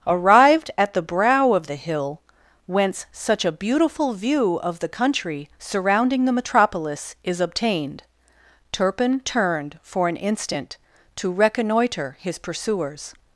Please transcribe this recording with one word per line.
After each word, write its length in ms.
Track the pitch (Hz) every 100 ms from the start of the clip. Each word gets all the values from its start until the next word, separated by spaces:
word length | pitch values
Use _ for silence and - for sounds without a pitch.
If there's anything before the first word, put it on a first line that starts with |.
| -
Arrived 640 | 180 185 220 277 320 - -
at 160 | 202
the 60 | 185
brow 520 | 160 175 220 269 262
of 140 | 190 147
the 80 |
hill, 480 | 143 165 151 139 151 _ _ _ _
whence 400 | - 185 196 180 -
such 340 | - - 208
a 60 | 180
beautiful 640 | 156 202 285 330 - 285
view 400 | 196 226 294 208 170
of 160 | 175 170
the 100 | 160
country 580 | - 254 277 175 147 147 _
surrounding 680 | - 202 190 202 247 262
the 60 | 254
metropolis 840 | 247 247 247 208 180 156 147 - -
is 160 | - 175
obtained, 640 | 175 - 226 180 139 143 _ _ _ _ _ _ _
Turpin 480 | - 190 190 247 262
turned 580 | - 247 185 160 147 -
for 240 | - 190 175
an 100 | 170
instant 600 | 202 214 - 170 - - _ _ _ -
to 120 | 190
reconnoitre 880 | 180 214 233 220 220 240 - 135 -
his 200 | 185 165
pursuers. 760 | - 160 - 202 143 151 - - _